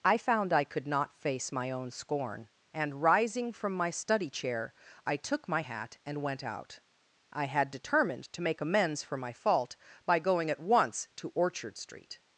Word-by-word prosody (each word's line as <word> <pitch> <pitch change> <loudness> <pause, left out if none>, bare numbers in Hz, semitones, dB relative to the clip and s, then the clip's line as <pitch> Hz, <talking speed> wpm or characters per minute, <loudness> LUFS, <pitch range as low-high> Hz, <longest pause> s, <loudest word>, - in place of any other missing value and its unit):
I - - +7
found 220 -5 +2
I 150 - +6
could 145 0 -6
not 145 0 0
face 135 -5 -3
my 130 -2 -2
own 130 -1 -5
scorn; 130 -5 -5 0.2
and, 150 -2 -3
rising 230 +8 +5
from 205 -3 -3
my 175 -2 +1
study 185 -2 +1
chair, 120 -4 -3 0.3
I 145 - +1
took 290 - -3
my 160 -2 +1
hat 115 -6 -7
and 145 0 -5
went 135 -2 -3
out. - - -8 0.5
I 145 +1 -1
had 140 0 +2
determined 285 - +1
to 175 - -8
make 160 -3 -1
amends 160 -2 +2
for 140 - -6
my 125 -2 -7
fault 120 +1 +2 0.3
by 175 -1 +5
going 170 -2 +2
at 150 - -1
once 225 +9 +3
to - - -8
Orchard 180 +1 0
Street. - - -12
150 Hz, 185 wpm, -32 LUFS, 135-180 Hz, 0.5 s, I